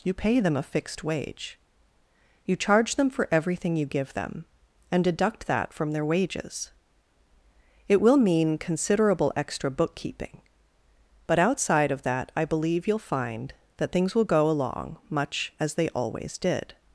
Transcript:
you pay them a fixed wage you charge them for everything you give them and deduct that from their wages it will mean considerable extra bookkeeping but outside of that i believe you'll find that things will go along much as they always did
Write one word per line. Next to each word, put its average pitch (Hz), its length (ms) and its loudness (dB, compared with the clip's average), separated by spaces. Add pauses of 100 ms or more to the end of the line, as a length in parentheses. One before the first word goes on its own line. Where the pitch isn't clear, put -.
you 185 120 0
pay 233 240 2
them 170 180 2
a 135 60 -2
fixed - 400 -6
wage - 560 -6 (840)
you 185 100 0
charge 214 400 2
them 269 160 2
for - 200 -2
everything 170 440 0
you 151 100 0
give 139 280 -4
them - 320 -8 (460)
and 180 120 2
deduct 185 440 0
that 123 260 -2
from 151 180 -4
their 151 140 -2
wages - 680 -4 (1200)
it 202 120 4
will 240 160 8
mean 165 420 4
considerable 185 760 0
extra - 360 -4
bookkeeping - 680 -6 (840)
but 165 120 2
outside 170 520 2
of 135 120 -4
that 127 320 -2
i 156 100 0
believe 165 400 -2
you'll 214 140 -2
find 120 540 -6 (240)
that 143 160 -4
things 185 220 2
will 226 100 2
go 156 260 4
along 135 480 -4 (100)
much - 520 -4
as 156 160 -2
they 165 140 0
always - 480 -6
did - 380 -2 (180)